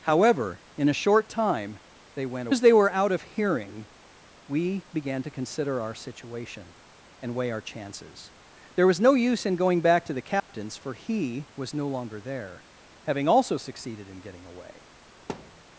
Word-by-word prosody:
However, 190 +10 +3 0.2
in 145 -1 +3
a 145 - +1
short 215 +2 +4
time 110 - -2 0.4
they 135 -2 -5
went 125 -1 -7
as 265 -3 +2
they 235 -2 +9
were 200 -3 +7
out 190 0 +2
of 170 +3 -5
hearing 110 - -3 0.6
we 175 +6 -2
began 135 -4 -4
to 150 - -10
consider 135 0 -5
our 110 0 -7
situation 115 -7 -13 0.5
and 120 0 -7
weigh 125 -2 -2
our 110 - -6
chances. 100 -2 -14 0.4
There 180 +1 +5
was 185 0 +4
no 265 +4 +8
use 240 -3 +1
in 190 - +1
going 180 -1 +2
back 170 0 +4
to 155 - -5
the 125 - -6
captain's, 110 - -5
for 135 -2 -10
he 150 - -5
was 135 -1 -8
no 145 -1 -4
longer 120 -6 -7
there, 115 -8 -11 0.4
having 140 +3 -1
also 255 0 +4
succeeded 115 -6 -11
in 95 -1 -17
getting 90 -2 -17
away. 90 0 -20
140 Hz, 170 wpm, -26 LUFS, 115-185 Hz, 0.6 s, they